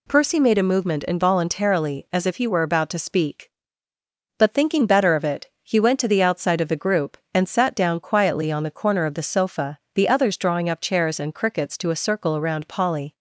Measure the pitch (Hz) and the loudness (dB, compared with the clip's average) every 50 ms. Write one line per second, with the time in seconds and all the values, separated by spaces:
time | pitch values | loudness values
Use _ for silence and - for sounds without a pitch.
0 | _ - - 285 294 - - 320 277 240 214 202 190 185 185 190 180 185 160 147 | _ 2 2 2 2 2 0 2 4 4 4 4 2 2 0 0 0 0 -2 -2
1 | - - 175 175 185 180 190 180 170 170 - - 208 202 196 170 156 147 143 139 | -2 -4 -2 0 2 2 2 2 0 -2 -4 -2 0 0 0 0 0 -2 -4 -8
2 | - _ - 180 170 185 175 - 247 233 202 170 160 151 170 160 156 - - 170 | -8 _ -6 -2 -2 -2 -2 -2 -4 -2 0 0 0 0 0 0 0 -2 -6 -8
3 | - - - 185 160 143 - - - _ _ _ _ _ _ _ _ _ _ _ | -8 -2 0 0 0 0 -4 -12 -20 _ _ _ _ _ _ _ _ _ _ _
4 | _ _ _ _ _ _ _ _ 220 214 _ 285 294 311 320 311 233 190 196 202 | _ _ _ _ _ _ _ _ 2 2 _ 0 0 0 2 0 2 4 4 4
5 | 196 180 160 151 156 151 139 - - _ _ _ _ - - 220 208 233 269 262 | 4 4 2 2 0 -2 -4 -6 -8 _ _ _ _ 0 0 2 2 2 2 0
6 | - 208 208 190 185 180 180 - - 190 170 165 165 151 160 147 - 190 196 165 | 0 0 2 4 4 2 0 0 0 -2 0 0 0 -2 -4 -4 0 0 0 0
7 | 143 - - _ _ _ - 185 185 - - 233 254 262 - - 185 175 170 170 | 0 -2 -10 _ _ _ -2 -2 -2 0 0 0 0 0 0 0 0 0 0 -4
8 | - - - 208 202 180 - 147 160 156 156 151 151 156 _ - - 208 202 185 | -4 0 0 2 2 2 0 -2 -2 -2 -2 -2 -4 -6 _ -4 -2 0 0 0
9 | 160 151 147 160 151 - - 196 185 185 - - 143 139 147 _ _ _ _ 196 | -2 -2 -4 -6 -8 -2 0 0 -2 0 -2 -6 -6 -6 -8 _ _ _ _ 0
10 | 196 - 240 269 277 214 185 - - 180 175 175 170 170 165 _ - - 190 180 | 2 2 2 2 2 0 0 -2 -2 -2 0 0 -2 -2 -4 _ -4 -2 0 0
11 | 170 160 156 - 147 156 - - - 220 - - 147 - - - - 170 165 - | 0 0 -2 -4 -6 -8 -6 -4 -4 -2 -2 -2 -4 -4 -6 -6 -4 -4 -2 -2
12 | - - 214 208 - 165 156 151 151 165 160 156 151 - - - 185 180 165 147 | -2 -4 -4 -2 -2 -2 -2 0 -2 -2 -4 -4 -6 -8 -4 -2 -2 -2 -2 -4
13 | 139 147 _ _ | -6 -8 _ _